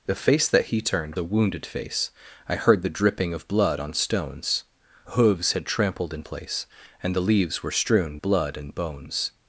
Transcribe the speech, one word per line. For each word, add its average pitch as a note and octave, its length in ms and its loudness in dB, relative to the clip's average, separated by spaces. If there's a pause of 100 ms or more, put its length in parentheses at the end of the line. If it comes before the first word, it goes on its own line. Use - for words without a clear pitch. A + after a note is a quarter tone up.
The F#2+ 80 0
face - 320 4
that - 180 4
he A2 160 0
turned D#2 360 -2
a F2 80 0
wounded F#2 400 2
face, - 460 -6 (380)
I F#2 80 0
heard G2+ 260 4
the F2+ 80 0
dripping F#2 420 0
of E2 160 -8
blood F#2 320 2
on D2+ 140 -6
stones.... C#2+ 720 -4 (460)
Hooves G#2 420 2
had F2 160 -2
trampled F#2 480 -2
and D2+ 100 -8
place, - 460 -8 (360)
And F#2 120 -2
the F#2 60 2
leaves F#2 420 2
were D#2 80 -4
strewn D#2+ 500 0
blood E2 360 0
and D2 180 -10
bones. D2+ 560 -6 (180)